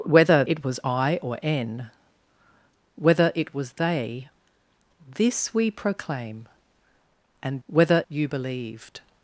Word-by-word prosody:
Whether, 165 -2 +7
it 155 -3 -2
was 130 -1 -3
I 130 +6 +1
or 120 -2 -6
n 120 -6 -4 1.1
whether 170 +1 +5
it 160 -2 -3
was 140 -3 -7
they, 130 -6 -3 0.9
this 230 +2 +1
we 225 -1 +1
proclaim, 125 - -6 1.0
and 135 0 -5
whether 170 +1 +5
you 150 -1 -3
believed. 125 -5 -8
145 Hz, 110 wpm, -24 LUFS, 125-165 Hz, 1.1 s, Whether